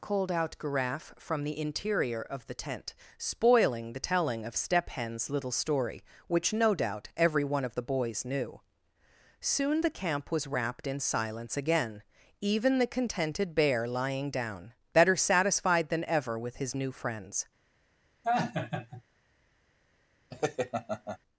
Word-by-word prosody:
called 195 -2 -1
out 165 -2 -1
Giraffe 140 -1 -2
from 155 -3 -3
the 150 +1 -4
interior 150 - -1
of 135 -3 -9
the - - -8
tent, - - -7 0.2
spoiling 130 - +4
the 130 - -7
telling 145 -10 0
of 115 - -8
Step 175 -1 +2
hen's 115 -2 -4
little 140 -3 -2
story, 135 -1 0 0.2
which 170 -1 +2
no 220 0 +4
doubt 105 - -3
every 160 -3 +4
one 140 -1 0
of 125 -3 -4
the 125 - -2
boys 120 -3 -2
knew. 130 0 -4 0.8
Soon 290 +3 +2
the 330 -1 +2
camp 155 - -3
was 155 -3 0
wrapped 125 -1 -2
in 135 +1 -3
silence 115 -3 -1
again, 145 -8 0 0.4
even 220 +6 +3
the 245 - +4
contented 200 -8 -1
bear 135 -7 +3
lying 135 +3 -2
down, 110 -5 -5 0.2
better 170 +3 +8
satisfied 180 -3 +5
than 165 0 0
ever 130 -9 0
with 120 +1 -7
his 135 -2 -4
new 135 -1 -3
friends. 110 -7 -4
145 Hz, 135 wpm, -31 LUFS, 120-170 Hz, 0.8 s, better